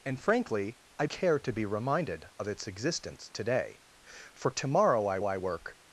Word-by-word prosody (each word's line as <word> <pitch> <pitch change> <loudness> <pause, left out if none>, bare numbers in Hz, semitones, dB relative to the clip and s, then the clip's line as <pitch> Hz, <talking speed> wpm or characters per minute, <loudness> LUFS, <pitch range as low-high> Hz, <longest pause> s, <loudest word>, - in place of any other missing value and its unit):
And 135 -1 -3
frankly, 170 - +1 0.2
I 145 - +2
care 155 -1 +3
to 130 -2 -3
be 110 -1 -2
reminded 135 - -1
of 105 - -5
its 105 +1 -5
existence 120 - -4
today; - - -2 0.5
for - - 0
tomorrow 145 - +4
I 95 -1 +1
I 95 -1 0
work..." 90 -3 -5
120 Hz, 160 wpm, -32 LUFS, 100-150 Hz, 0.5 s, tomorrow